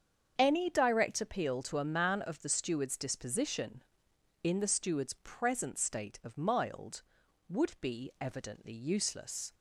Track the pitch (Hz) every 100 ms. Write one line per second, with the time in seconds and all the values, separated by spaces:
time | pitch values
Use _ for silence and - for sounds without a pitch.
0 | _ _ _ - 269 311 359 311 247 226
1 | - - 214 196 147 127 - 147 147 160
2 | 175 202 - 160 143 - - 156 135 -
3 | 135 - 127 170 294 - 113 131 _ _
4 | _ _ _ _ 170 185 202 - 190 151
5 | 135 - - - 240 254 143 - - 110
6 | 104 - - 127 175 240 120 - 101 -
7 | _ _ _ _ - 190 330 - 135 117
8 | 131 _ 135 135 107 107 - 113 131 202
9 | - - - - - _